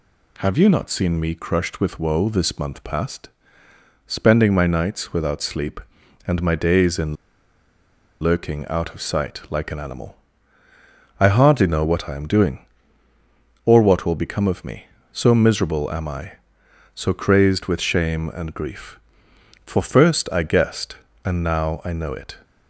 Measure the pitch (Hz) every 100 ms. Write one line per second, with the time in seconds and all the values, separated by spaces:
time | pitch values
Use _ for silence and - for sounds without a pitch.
0 | _ _ _ - 98 104 208 147 - -
1 | 92 85 80 82 - 82 - - 95 -
2 | 80 80 107 104 82 - 71 67 - 76
3 | 113 - - _ _ _ _ _ _ _
4 | _ - 113 113 107 95 87 82 90 -
5 | - 85 78 73 - - 73 - - _
6 | _ _ - 87 85 82 85 92 90 85
7 | 78 76 _ _ _ _ _ _ _ _
8 | _ _ 80 85 - 73 - 82 82 -
9 | - 78 65 - - 76 - 78 71 64
10 | 55 - _ _ _ _ _ _ _ _
11 | _ _ 98 104 143 147 90 80 78 85
12 | - 71 76 107 90 64 _ _ _ _
13 | _ _ _ _ _ _ - 117 104 87
14 | 85 80 82 - 101 90 67 53 _ _
15 | _ - 123 117 110 107 85 78 73 82
16 | 78 69 78 - _ _ _ _ _ -
17 | - 90 - 98 98 95 - 85 - 90
18 | 82 80 80 - 80 - 73 - - -
19 | _ _ _ _ _ _ - 104 - 127
20 | 165 151 - 87 80 90 78 - - -
21 | _ _ 98 87 82 80 80 80 90 82
22 | 78 55 - - _ _